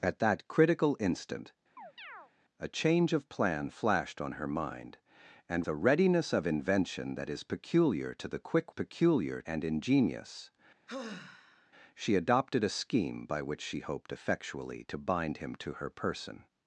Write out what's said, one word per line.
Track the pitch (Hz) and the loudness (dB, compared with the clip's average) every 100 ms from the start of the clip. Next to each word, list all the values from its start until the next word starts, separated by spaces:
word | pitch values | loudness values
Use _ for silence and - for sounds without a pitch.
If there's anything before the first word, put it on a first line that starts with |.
At | 92 - | -2 2
that | 110 95 - | 2 2 0
critical | - 160 165 151 135 | 6 6 6 2 2
instant, | 98 - - - - _ _ - 762 960 719 453 285 _ _ _ | 0 0 -4 -10 -10 _ _ -20 -20 -18 -16 -16 -18 _ _ _
a | - | -8
change | - 156 170 170 | 0 2 4 4
of | 156 - | 0 -4
plan | - 101 76 71 | 0 0 0 -4
flashed | - 113 92 76 - | -2 2 2 0 -6
on | 69 | -8
her | 65 73 | -6 -4
mind, | 78 73 62 60 - _ - - - _ | -2 -4 -8 -16 -20 _ -20 -20 -20 _
and | 87 85 | -2 -2
a | 76 | 2
readiness | 104 151 190 175 151 | 4 6 4 4 2
of | 107 82 | 0 2
invention | 76 69 101 87 - 65 | 0 2 2 2 -2 -6
that | 69 67 | -6 -6
is | 73 | -6
peculiar | - 90 - 170 160 80 65 - | -6 -8 2 4 4 2 -4 -8
to | - | -8
the | 73 | -8
quick | - 165 - | 0 0 0
peculiar | - 95 - 170 147 69 64 - | -8 -8 2 4 4 0 -4 -4
and | 80 | -2
ingenious, | 80 78 123 139 101 58 - - - _ _ _ - 262 226 180 147 - _ _ _ - - - | 0 -2 4 4 4 0 -12 -18 -18 _ _ _ -14 -12 -10 -12 -16 -20 _ _ _ -20 -20 -8
she | - | 0
adopted | 98 82 123 - 127 | 2 4 2 2 0
a | 104 | 0
scheme | - - 131 73 58 58 | -2 -2 0 0 -6 -6
by | 76 | -6
which | 69 73 | -4 -6
she | - 76 | -6 -8
hoped | - 69 - | -6 -8 -8
effectually | 67 - 92 - 71 64 58 | -8 -2 -2 -4 -10 -8 -10
to | 57 76 | -10 -8
bind | 73 90 78 69 | -2 0 -2 -4
him | 67 - | -8 -8
to | - | -10
her | 71 71 | -8 -10
person. | - 92 73 - 52 - _ | -6 -6 -6 -12 -16 -20 _